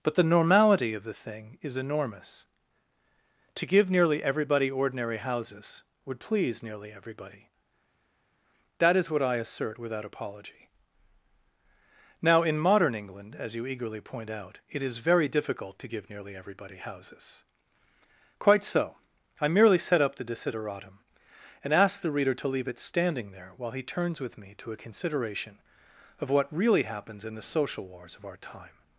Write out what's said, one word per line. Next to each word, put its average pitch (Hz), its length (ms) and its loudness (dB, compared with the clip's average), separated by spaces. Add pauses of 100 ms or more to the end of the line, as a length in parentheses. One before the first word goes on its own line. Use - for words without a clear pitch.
But 156 120 0
the 180 80 6
normality 170 680 6
of 104 100 -8
the 110 100 -8
thing 110 480 -12
is 127 160 -6
enormous. 131 720 -6 (1080)
To - 100 -4
give 190 240 4
nearly 175 340 4
everybody 139 480 0
ordinary 127 460 -2
houses 113 680 -6 (220)
would 131 140 -10
please 175 440 -2
nearly 107 280 -12
everybody; 101 600 -16 (1300)
that 170 180 6
is 185 140 2
what 151 140 2
I 127 140 0
assert 117 420 -6
without 110 260 -6
apology. 104 640 -12 (1500)
Now 165 220 6
in 156 160 2
modern 175 340 6
England 101 420 -10
(as 117 200 -8
you 117 100 -6
eagerly 120 360 -6
point 113 280 -10
out) 101 300 -10 (100)
it 139 140 -4
is 123 160 -4
very 160 280 4
difficult 123 520 -2
to - 80 -12
give 110 240 -8
nearly 101 260 -12
everybody 95 400 -14
houses. - 680 -12 (920)
Quite 202 240 6
so; 107 360 -2 (420)
I 147 80 0
merely 190 300 8
set 165 240 4
up 139 140 0
the 117 100 -8
desideratum; 107 720 -6 (640)
and 143 80 0
ask 185 300 4
the 160 100 0
reader 135 220 2
to - 140 -4
leave 131 200 -2
it 123 100 -6
standing 151 540 -2
there 92 240 -16
while 120 160 -6
he 131 100 -6
turns 175 380 -4
with 127 160 -8
me 101 220 -18
to - 140 -10
a 107 120 -10
consideration 113 800 -4 (580)
of 135 80 -4
what 139 260 2
really 190 280 4
happens 104 420 -8
in 110 100 -8
the 110 140 -6
social 139 380 -2
wars 90 300 -16
of - 100 -16
our 95 100 -12
time. - 380 -16 (240)